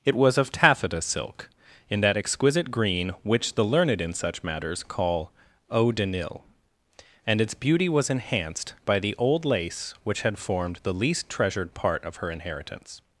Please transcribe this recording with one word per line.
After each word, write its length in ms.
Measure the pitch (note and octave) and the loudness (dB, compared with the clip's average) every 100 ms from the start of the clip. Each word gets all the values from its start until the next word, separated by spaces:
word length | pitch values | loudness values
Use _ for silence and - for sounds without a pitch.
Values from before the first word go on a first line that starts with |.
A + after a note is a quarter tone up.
It 120 | - | 2
was 220 | B2 C3+ C3 | 4 4 4
of 140 | C3 | 0
taffeta 500 | - D#3+ C#3 F#2 E2 | 6 6 6 0 -4
silk, 480 | - - - - - _ _ - _ | -4 -6 -6 -12 -20 _ _ -20 _
in 120 | G#2 | 2
that 160 | G2+ G2+ | 4 2
exquisite 540 | - - C3+ D3+ D#3 | -2 2 2 2 -2
green 380 | A#2+ G#2+ F2 F2+ - | 0 0 0 -2 -4
which 300 | G#2 A#2+ - | 0 0 2
the 120 | - | 0
learned 360 | G#2+ D3 E3+ G2 | 2 2 2 0
in 120 | E2+ | -2
such 300 | E2+ E2+ - | -4 -6 -6
matters 400 | F2 D#2 D#2+ F2 | -6 -6 -6 -6
call 480 | - - F2+ E2+ D#2+ _ _ _ _ | -6 -2 0 0 -4 _ _ _ _
Eau 220 | A2+ A#2 | 2 2
de 140 | A2 | 2
Nil; 380 | G2 F#2 D#2+ - _ _ _ _ _ - _ _ | -2 -2 -6 -10 _ _ _ _ _ -20 _ _
and 140 | - G#2+ | 0 2
its 140 | A2 | 2
beauty 340 | - C3+ E3+ F3+ | 0 0 2 2
was 220 | D3+ C3+ | 2 2
enhanced 640 | C3 - A2 D#2+ E2 - - | -2 0 -2 -2 -8 -12 -6
by 140 | - G2+ | 0 2
the 160 | G2+ - | 2 0
old 280 | B2 D#3+ | 0 0
lace 480 | D3+ G#2+ E2+ - - - | 0 0 -2 -8 -12 -8
which 180 | - G2+ | -4 -2
had 180 | A2+ G#2 | -2 -2
formed 400 | - F2+ F2 E2+ | -2 -2 -2 -4
the 100 | - | -4
least 360 | F#2 C3 E3+ - | 0 0 -2 -6
treasured 440 | - G2+ G2 F2 | -2 0 0 -6
part 300 | - G2 E2 | -2 -2 -2
of 140 | E2+ - | -6 -8
her 140 | F2 | -8
inheritance. 680 | E2 E2+ D2 - - - - _ _ | -6 -8 -10 -10 -14 -16 -20 _ _